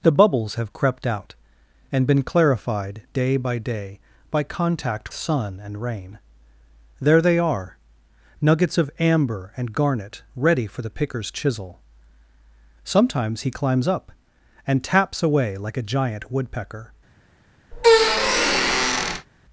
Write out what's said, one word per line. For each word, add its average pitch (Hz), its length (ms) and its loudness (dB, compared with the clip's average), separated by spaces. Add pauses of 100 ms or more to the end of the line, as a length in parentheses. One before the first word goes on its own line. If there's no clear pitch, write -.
The 165 80 6
bubbles 143 440 2
have 117 180 -6
crept - 320 -2
out, 110 300 -4 (560)
and 131 160 2
been 139 160 4
clarified 110 800 0 (100)
day 131 240 0
by 123 220 -4
day 104 400 -8 (320)
by 151 100 0
contact 151 720 -4
sun 104 500 -4
and 104 160 -10
rain. 104 380 -8 (840)
There 156 220 6
they 170 160 4
are, 127 400 -2 (640)
nuggets 156 380 4
of 143 100 0 (100)
amber 135 560 0
and 120 180 -6
garnet, 127 500 -2 (120)
ready 135 300 2
for - 160 -10
the 113 80 -8
picker's 123 400 -4
chisel. 107 500 -4 (1040)
Sometimes 131 580 2
he 131 100 -2
climbs 131 360 0
up, 180 240 -4 (540)
and 135 180 0
taps - 380 0
away 139 340 0
like 104 220 -8
a 127 60 -4
giant 110 480 -4
woodpecker. 117 640 -8 (2500)